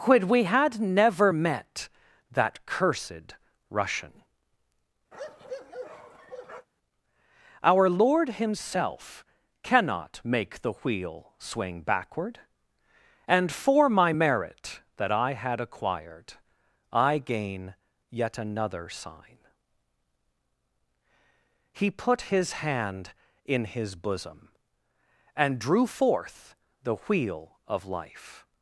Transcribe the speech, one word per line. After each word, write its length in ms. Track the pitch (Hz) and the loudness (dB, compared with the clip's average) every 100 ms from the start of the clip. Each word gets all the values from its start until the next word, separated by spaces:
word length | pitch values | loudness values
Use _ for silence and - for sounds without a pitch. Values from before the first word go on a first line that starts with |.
"Quid 220 | 226 254 | 6 6
we 220 | 185 240 | 6 4
had 340 | 180 240 294 233 | 4 2 2 0
never 520 | 208 185 226 170 202 | 2 4 4 6 4
met 600 | 160 165 123 - - - _ _ _ _ | 4 0 -2 -6 -14 -14 _ _ _ _
that 340 | - 110 - | 0 0 -2
cursed 720 | - - 185 127 - 85 - - _ _ _ | -8 0 0 0 -8 -14 -16 -20 _ _ _
Russian!" 540 | 104 98 - 73 - _ _ _ _ _ _ _ _ _ - 587 - 539 523 - 494 - - - - - 494 494 494 _ _ _ _ _ _ _ _ - - | -2 -2 -4 -8 -20 _ _ _ _ _ _ _ _ _ -16 -16 -16 -14 -14 -12 -14 -14 -16 -20 -20 -18 -18 -16 -18 _ _ _ _ _ _ _ _ -20 -2
"Our 260 | 160 190 185 | 2 4 4
Lord 400 | 180 240 311 302 | 4 4 4 0
Himself 960 | 208 220 208 - 220 117 69 - - _ _ _ _ | -2 -4 -4 -4 -4 -4 -6 -18 -20 _ _ _ _
cannot 580 | - 247 170 90 73 - | 2 2 4 -4 -6 -10
make 380 | 120 120 98 - | -2 -2 -2 -4
the 120 | 113 | -6
Wheel 600 | - 135 101 90 82 - _ | -4 -4 -2 -4 -10 -18 _
swing 420 | - 117 92 85 | -10 -6 -6 -6
backward. 600 | 80 98 92 - 196 - _ _ _ _ _ _ _ _ - | 0 0 0 -8 -8 -10 _ _ _ _ _ _ _ _ 2
And 240 | 180 180 | 2 2
for 360 | - - 277 285 | 0 4 6 6
my 240 | 202 175 | 6 4
merit 720 | 156 156 117 82 - - - _ - | 4 2 2 -2 -10 -16 -18 _ -4
that 160 | 101 | 0
I 220 | 104 127 | 2 0
had 260 | 127 127 120 | -2 -4 -4
acquired 760 | 117 - 104 87 82 82 - - _ _ _ _ _ | -6 -4 -4 -4 -8 -18 -20 -20 _ _ _ _ _
I 280 | 117 135 151 | 2 2 2
gain 580 | 131 113 101 95 92 - _ _ _ | -2 -4 -4 -8 -12 -16 _ _ _
yet 280 | 117 113 - | -4 -4 -4
another 500 | 107 107 107 92 85 | -6 -4 -4 -6 -12
sign." 520 | - - 80 - _ _ _ _ _ _ _ _ _ _ _ _ _ _ _ _ _ _ _ _ _ _ _ _ | -14 -14 -16 -20 _ _ _ _ _ _ _ _ _ _ _ _ _ _ _ _ _ _ _ _ _ _ _ _
He 160 | - 202 | -4 -4
put 420 | - - 247 - | -2 0 0 0
his 220 | 196 175 - | -2 -2 -6
hand 480 | 151 131 104 95 92 _ _ _ | -4 -2 -2 -6 -12 _ _ _
in 220 | - 127 110 | -4 -2 -2
his 280 | 123 107 | -6 -6
bosom, 580 | 90 104 95 85 - - _ _ _ _ _ _ _ _ - | -6 -4 -4 -6 -18 -20 _ _ _ _ _ _ _ _ 0
and 240 | 143 127 | 0 0
drew 260 | 113 202 254 | 2 2 2
forth 680 | - 262 113 - - - _ _ _ | 2 2 2 -4 -18 -20 _ _ _
the 120 | 123 110 | -6 -6
Wheel 640 | - 202 113 80 80 _ - | 0 0 0 -6 -12 _ -6
of 160 | 101 | -6
Life. 640 | 95 90 80 - - - _ _ | -4 -8 -8 -18 -20 -20 _ _